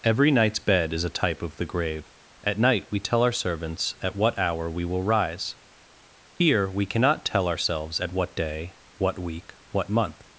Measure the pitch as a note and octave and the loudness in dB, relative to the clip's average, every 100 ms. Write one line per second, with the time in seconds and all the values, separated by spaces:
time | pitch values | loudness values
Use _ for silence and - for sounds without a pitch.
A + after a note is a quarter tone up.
0 | A#2 A2+ D3 C3 A2 - - F#2 E2 E2 | 2 4 4 6 4 2 2 2 2 -2
1 | E2+ - F2+ E2 E2+ - F2 F2 E2 D#2 | -2 -2 -2 -2 -8 -6 -4 -2 -2 -6
2 | - - - - G#2 G2+ B2+ A2 - G#2 | -10 -20 -20 -6 -4 2 2 2 -2 -6
3 | - A#2 A#2+ A2+ F#2+ E2 D#2+ D#2+ - - | 0 2 2 0 -4 -4 -4 -4 -6 -4
4 | F#2 F#2+ A2 G#2+ F2+ E2 E2 E2 E2+ F#2 | -6 0 0 2 -2 -2 -4 -2 -2 -2
5 | F#2+ A2 E2+ E2+ - - - - - - | 2 2 0 -4 -10 -12 -20 -20 -20 -20
6 | - - - - E3+ A2+ F#2+ F#2+ G2 A2+ | -20 -20 -20 0 2 4 2 0 0 2
7 | C3 D#3 - G2+ F2+ E2 - D#2+ D#2+ E2 | 2 2 0 0 0 -2 -2 -4 -4 -6
8 | F2 F2+ F2 - D#2+ D#2 F2+ - - - | -4 -2 -2 -2 -4 -4 -8 -12 -20 -2
9 | F#2+ F#2 F2 E2 - - - G2+ F#2+ A2 | -2 0 -6 -8 -12 -20 -4 -4 0 0
10 | F#2 - - | 0 -6 -20